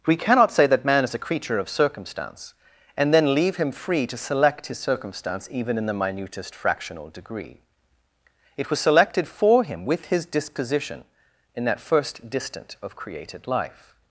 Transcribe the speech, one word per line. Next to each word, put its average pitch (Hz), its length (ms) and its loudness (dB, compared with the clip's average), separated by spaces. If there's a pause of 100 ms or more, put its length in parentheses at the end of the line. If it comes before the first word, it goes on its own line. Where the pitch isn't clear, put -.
We 165 80 4
cannot 226 360 4
say 147 160 6
that 127 180 4
man 139 180 4
is 123 100 -2
a 117 60 -6
creature 123 400 -2
of 92 100 -4
circumstance - 840 -4 (440)
and 147 160 2
then 156 200 6
leave 175 220 2
him 147 160 -2
free 156 360 -2
to 120 100 -8
select 143 500 0
his 143 120 -8
circumstance, 95 720 -4
even 120 260 -2
in 110 80 -2
the 107 80 -2
minutest 98 600 -6
fractional 82 560 -4
degree. 82 480 -12 (1000)
It 139 120 -6
was 151 100 -2
selected 156 480 4
for 226 360 4
him 92 220 -8
with 147 200 -2
his 175 200 -2
disposition; 143 800 -4 (500)
in 120 100 -6
that 110 140 0
first 143 500 -2
distant - 520 -8
of - 140 -12
created 80 520 -12
life. 123 460 -6 (160)